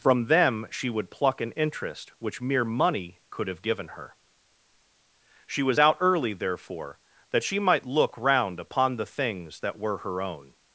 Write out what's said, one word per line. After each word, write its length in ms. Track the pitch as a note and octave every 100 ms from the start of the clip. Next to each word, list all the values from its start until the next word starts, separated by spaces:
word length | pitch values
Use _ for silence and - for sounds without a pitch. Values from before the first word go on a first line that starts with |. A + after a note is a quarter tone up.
From 240 | C#3 B2
them 400 | A#2 E3 D#3 A2 A2
she 200 | - B2+
would 220 | A2 G2
pluck 300 | - C#3 -
an 100 | A#2
interest 600 | - D#3 - F2 D2+ - _
which 200 | A2 -
mere 240 | B2+ C3+
money 560 | A#2 A#2 F3 B2 F2 - _
could 180 | - F#2+
have 140 | F2+
given 260 | G#2+ G2+ E2
her. 260 | - C#2 _ _ _ _ _ _ _ _ _ _ _ _ _
She 160 | - -
was 200 | C3+ B2
out 180 | D3+ -
early, 320 | F#3 F3+ A#2+
therefore, 680 | F#2+ F#2+ F2+ - E2+ D2 - _ _ _
that 140 | A#2+
she 140 | - G3
might 260 | G3 D#3+ C3
look 280 | D3 C3 -
round 420 | B2+ C3+ G2+ E2+
upon 380 | - - C3 A#2+
the 80 | G#2
things 560 | - B2+ F#2+ E2 -
that 160 | G2+ G#2
were 200 | G#2+ G2
her 220 | G2+ F#2
own. 320 | F#2+ D2+ C#2 _ _